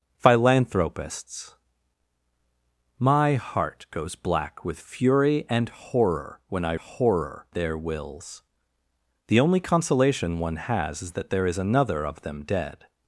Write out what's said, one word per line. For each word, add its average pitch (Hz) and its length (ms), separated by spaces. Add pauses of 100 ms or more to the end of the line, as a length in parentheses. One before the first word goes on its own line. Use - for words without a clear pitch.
(180)
PHILANTHROPISTS 117 1400 (1400)
MY 143 380
heart - 560
goes 78 240
black 80 500
with 87 140
fury 139 680
and 117 220
horror 82 760
when 90 180
I 82 100
horror 82 800
their 82 240
Wills. 78 680 (840)
The 113 120
only 175 220
consolation 131 760
one 82 180
has 82 440
is 87 120
that - 160
there 95 160
is 90 120
another 98 480
of 76 160
them 73 220
dead. 78 420 (220)